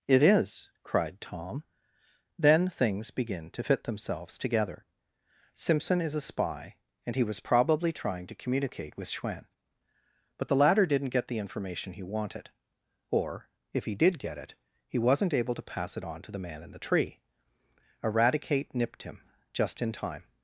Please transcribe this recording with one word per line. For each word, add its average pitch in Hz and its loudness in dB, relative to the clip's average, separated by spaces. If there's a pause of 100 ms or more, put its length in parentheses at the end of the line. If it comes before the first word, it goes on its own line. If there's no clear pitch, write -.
"It 131 8
is?" 165 4 (140)
cried 85 -2
Tom. 92 -8 (760)
"Then 160 6
things 107 -2
begin 95 -6
to - -6
fit - 2
themselves 90 -4
together. 110 -2 (680)
Simpson 175 2
is 156 -4
a 147 0
spy, 82 -2 (280)
and 120 -4
he 131 2
was 107 0
probably 156 2
trying 90 -4
to - -12
communicate 127 -4
with 95 -6
Schwen. 90 -6 (920)
But 131 -4
the 139 2
latter 175 6
didn't 139 0
get 123 0
the 120 -4
information 98 -6
he 92 -10
wanted, 107 -6 (600)
or, 87 -2 (240)
if 127 -2
he 104 -4
did 165 2
get 76 -6
it, - -14 (320)
he 127 -4
wasn't 139 4
able 123 0
to - -6
pass - -6
it 90 -8
on 82 -8
to 104 -14
the 101 -6
man 80 -8
in 82 -14
the - -16
tree. 139 0 (840)
Eradicate 123 2
nipped 120 -2
him - -12 (300)
just - -2
in 113 -2
time." 82 -8 (200)